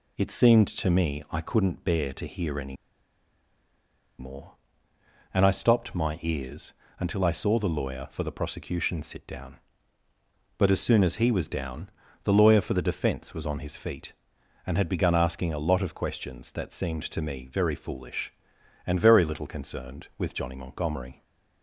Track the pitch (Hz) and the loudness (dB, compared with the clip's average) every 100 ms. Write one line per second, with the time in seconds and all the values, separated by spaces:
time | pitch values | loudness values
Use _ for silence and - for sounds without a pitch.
0 | _ - 98 - 120 113 107 - 98 90 | _ -6 0 4 8 8 6 2 2 2
1 | 80 73 - 78 - 113 98 76 - 82 | 2 -2 -6 -6 0 0 0 -2 -2 -2
2 | 69 - 80 - 82 71 67 67 _ _ | -2 -6 -10 -6 -4 -4 -8 -12 _ _
3 | _ _ _ _ _ _ _ _ _ _ | _ _ _ _ _ _ _ _ _ _
4 | _ - 65 67 - _ _ _ _ _ | _ -14 -12 -12 -14 _ _ _ _ _
5 | _ _ _ - 98 - - 120 - 87 | _ _ _ 2 4 4 4 2 0 -2
6 | 78 76 82 78 65 76 - _ _ - | -2 -2 -2 -2 -4 -10 -12 _ _ -6
7 | 90 98 90 85 98 113 98 78 67 65 | -4 0 0 2 0 0 0 -2 -4 -6
8 | 69 - 80 - 85 - - 87 - 82 | -10 -6 -6 -4 -6 -6 -6 -4 -2 -4
9 | - - - 65 67 69 _ _ _ _ | -6 -10 -12 -12 -12 -18 _ _ _ _
10 | _ _ _ _ _ _ 98 98 - 113 | _ _ _ _ _ _ 4 4 6 6
11 | 90 - 120 104 82 73 67 65 95 _ | 4 4 2 2 -2 -4 -6 -8 -12 _
12 | _ _ - 101 107 110 - 92 87 - | _ _ 2 6 8 6 4 0 0 0
13 | 117 71 - 85 76 71 73 - - 69 | -2 -2 -4 -4 -4 -4 -6 -6 -6 -8
14 | - _ _ _ _ _ - 90 82 87 | -12 _ _ _ _ _ -2 0 0 2
15 | 87 85 85 - 87 76 80 90 90 - | 2 4 2 0 -2 -2 0 0 0 -4
16 | 80 - - 62 - - - - 90 80 | -6 -6 -10 -8 -8 -6 -4 -2 -2 -4
17 | - - 78 67 65 95 85 76 - 65 | -6 -4 -4 -6 -6 -2 -2 -2 -6 -10
18 | 64 - - _ _ _ _ _ - 90 | -8 -10 -10 _ _ _ _ _ -4 2
19 | 107 113 80 76 73 76 69 67 64 69 | 6 6 4 -2 -6 -4 -4 -4 -8 -14
20 | - - 87 - 65 65 65 - 85 73 | -18 -8 -6 -4 -8 -8 -12 -4 -4 -4
21 | 64 - _ _ _ _ | -8 -16 _ _ _ _